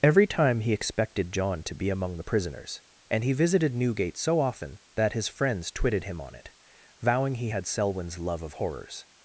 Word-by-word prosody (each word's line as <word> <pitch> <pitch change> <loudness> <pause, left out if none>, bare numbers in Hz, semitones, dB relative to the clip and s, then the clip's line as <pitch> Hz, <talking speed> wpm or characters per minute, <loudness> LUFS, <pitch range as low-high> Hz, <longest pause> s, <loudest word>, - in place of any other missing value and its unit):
Every 150 +8 +9
time 135 - +3
he 115 0 +1
expected 100 -3 -1
John 95 -3 -1
to - - -6
be 95 +1 -1
among 90 -2 -3
the 80 - -8
prisoners, 85 - -3 0.3
and 110 +2 +1
he 135 - +3
visited 160 -1 +3
Newgate 120 -8 0
so 165 0 +2
often 115 - -2 0.2
that 110 -1 +3
his 110 -2 -1
friends 115 -12 -1
twitted 105 -9 0
him 90 -4 -7
on 65 -3 -13
it, 65 - -17 0.5
vowing 130 +3 +2
he 120 -1 -4
had 100 -4 -3
Selwyn's 95 -3 -2
love 85 -1 -4
of 80 -2 -10
horrors. - - -6
105 Hz, 195 wpm, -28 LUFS, 90-125 Hz, 0.5 s, Every